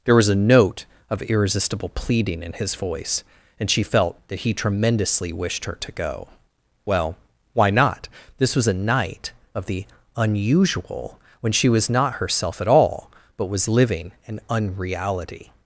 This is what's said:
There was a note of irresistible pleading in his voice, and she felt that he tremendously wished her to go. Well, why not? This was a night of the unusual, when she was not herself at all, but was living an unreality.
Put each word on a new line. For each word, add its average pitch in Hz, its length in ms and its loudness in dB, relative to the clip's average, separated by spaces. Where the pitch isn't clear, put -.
There 120 100 6
was 110 140 6
a 101 60 4
note 104 500 6
of 104 120 -4
irresistible 101 680 -2
pleading 98 520 -2
in 85 120 -10
his - 220 -6
voice, 85 500 -6
and 107 100 -2
she 110 140 2
felt 95 340 0
that 95 120 -8
he 113 120 -2
tremendously 101 800 0
wished 85 320 -6
her 92 160 -8
to - 100 -10
go. - 380 -8
Well, 90 320 -2
why 104 180 4
not? 117 380 0
This 131 160 0
was 117 120 2
a 104 60 2
night 101 600 -4
of 95 120 -6
the 95 200 -6
unusual, 107 1040 0
when 113 120 -2
she - 160 2
was 113 200 4
not 123 260 0
herself - 460 -4
at 95 80 -2
all, 131 420 4
but 95 120 -4
was 98 200 -2
living 110 440 2
an 107 220 -10
unreality. 95 1040 -4